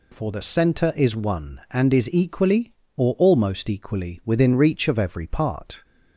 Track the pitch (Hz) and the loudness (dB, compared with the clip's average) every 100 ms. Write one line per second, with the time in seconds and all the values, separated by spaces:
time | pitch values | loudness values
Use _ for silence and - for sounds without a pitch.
0 | _ - 110 98 - - 165 160 165 156 | _ -10 -8 -4 -2 0 0 2 -2 2
1 | 127 110 107 87 71 69 - 127 131 131 | 0 0 -4 -4 -8 -16 -8 0 2 2
2 | - 175 175 - 190 214 233 _ _ - | 2 -2 -2 0 0 0 -2 _ _ -2
3 | 123 - 180 151 98 95 - 101 - 101 | -2 4 4 4 2 -2 -6 -6 -6 -6
4 | 87 87 110 113 127 127 151 - - 113 | -6 -10 -2 2 4 4 2 2 -2 0
5 | 95 - 82 - 151 78 - - _ _ | -2 -4 -6 -4 -4 -6 -14 -20 _ _
6 | _ | _